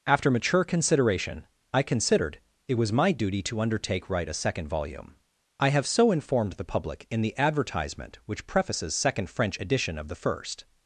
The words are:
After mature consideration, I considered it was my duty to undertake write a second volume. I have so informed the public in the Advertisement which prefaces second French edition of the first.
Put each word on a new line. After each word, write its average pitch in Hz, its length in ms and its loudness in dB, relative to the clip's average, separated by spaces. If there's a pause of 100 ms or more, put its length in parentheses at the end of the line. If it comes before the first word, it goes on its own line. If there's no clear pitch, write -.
After 143 240 4
mature 151 320 2
consideration, 127 800 2 (260)
I 135 120 2
considered 113 560 0 (280)
it 135 60 0
was 117 180 2
my 151 200 4
duty 101 320 0
to 110 180 -4
undertake 107 480 -2
write 87 180 0
a 78 60 -6
second 92 340 -4
volume. 76 460 -6 (460)
I 139 120 2
have 143 160 2
so 233 260 4
informed 120 400 0
the - 100 -10
public 80 480 -4
in 113 100 -2
the 110 160 0
Advertisement 104 880 -2
which - 220 -8
prefaces - 480 -2
second 117 340 -2
French 110 300 -2
edition 95 380 -2
of 76 120 -8
the 78 60 -8
first. - 520 -6 (180)